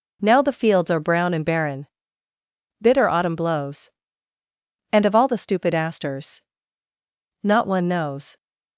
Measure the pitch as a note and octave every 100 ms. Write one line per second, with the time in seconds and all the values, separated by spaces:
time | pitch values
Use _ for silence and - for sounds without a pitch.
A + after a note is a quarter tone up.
0 | _ _ G#3 B3+ C#4+ A#3+ A3 F#3+ E3+ E3
1 | D#3 E3+ F3 E3 D#3 E3 D#3 C3+ C#3+ _
2 | _ _ _ _ _ _ _ _ A3 C4+
3 | G#3+ E3+ F3 E3 E3 D#3 C#3 C#3+ - _
4 | _ _ _ _ _ _ _ _ _ G#3+
5 | G3+ G#3+ C4 A3+ - F#3 F3 D#3+ D#3+ -
6 | D3+ C3+ - - _ _ _ _ _ _
7 | _ _ _ _ G3+ G#3+ F#3+ F#3 F3 F3
8 | D3+ C#3 - - _ _ _